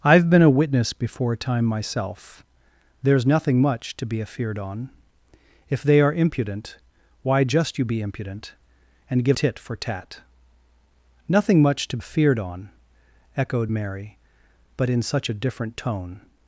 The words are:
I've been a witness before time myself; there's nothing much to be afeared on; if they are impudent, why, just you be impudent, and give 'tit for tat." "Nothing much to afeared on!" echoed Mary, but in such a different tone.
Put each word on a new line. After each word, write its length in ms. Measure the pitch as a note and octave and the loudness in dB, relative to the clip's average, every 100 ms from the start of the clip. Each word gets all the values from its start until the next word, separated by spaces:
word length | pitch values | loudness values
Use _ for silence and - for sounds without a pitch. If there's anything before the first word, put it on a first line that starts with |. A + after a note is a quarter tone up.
I've 280 | D3 F3 E3+ | 6 6 6
been 100 | F3 | 8
a 80 | D#3+ | 8
witness 440 | C3 D3+ C3 A2+ | 6 2 0 0
before 420 | - A#2+ - A#2+ | -4 -8 -4 -4
time 280 | A#2 - A#2+ | -4 -2 0
myself; 800 | A#2 A2 G#2 A#2+ F#2+ F#2+ - - _ _ _ _ _ _ | 0 -2 -6 -6 -6 -10 -18 -20 _ _ _ _ _ _
there's 200 | C3+ C#3 | 2 2
nothing 380 | A#2+ D3+ D3+ B2 | 4 2 2 2
much 340 | C#3+ A#2 - - | 2 0 -8 -10
to 80 | |
be 140 | A#2 A2+ | -6 -6
afeared 380 | G#2+ - A2+ G#2 | -6 -6 -6 -6
on; 320 | G2 G#2 C3 _ _ _ _ _ _ _ _ | -8 -10 -12 _ _ _ _ _ _ _ _
if 140 | C3+ | -2
they 180 | C#3+ D3 | 4 4
are 100 | C#3+ | 4
impudent, 680 | E3 E3 - G#2 G2+ - - _ _ _ _ | 2 0 0 -6 -6 -12 -20 _ _ _ _
why, 220 | C3 C3+ | -2 0
just 340 | C3+ D3 D#3 - | 2 0 0 -4
you 80 | |
be 160 | A2+ A2+ | -4 -4
impudent, 540 | G#2 - G2 G2+ - _ _ _ _ _ _ | -6 -8 -12 -12 -16 _ _ _ _ _ _
and 120 | B2+ | 0
give 140 | B2 | 2
'tit 260 | C3 C3 - | 2 0 -4
for 180 | - | -12
tat." 460 | A2+ - F#2+ - - _ _ _ _ _ _ _ _ _ _ - | -10 -6 -8 -10 -20 _ _ _ _ _ _ _ _ _ _ 0
"Nothing 360 | F#3+ G#3 F3 | 0 4 4
much 240 | D3 C#3 - | 4 2 -6
to 100 | B2 | -8
afeared 420 | - - D3+ A#2 | -6 0 2 0
on!" 320 | F#2 F2 G#2 _ _ _ _ _ _ - | -4 -10 -16 _ _ _ _ _ _ -6
echoed 360 | C3 B2 A2+ | -4 -2 -2
Mary, 480 | A2 G#2 G2 G#2 _ _ _ _ _ _ - | -4 -4 -10 -14 _ _ _ _ _ _ -6
but 140 | B2+ | -2
in 120 | A#2+ | 0
such 280 | A2 C#3 - | -2 -4 -4
a 40 | |
different 440 | G#2+ B2+ - A2+ - | -4 -6 -6 -10 -8
tone. 420 | B2+ G2+ F2+ G2 - _ | -6 -6 -8 -14 -20 _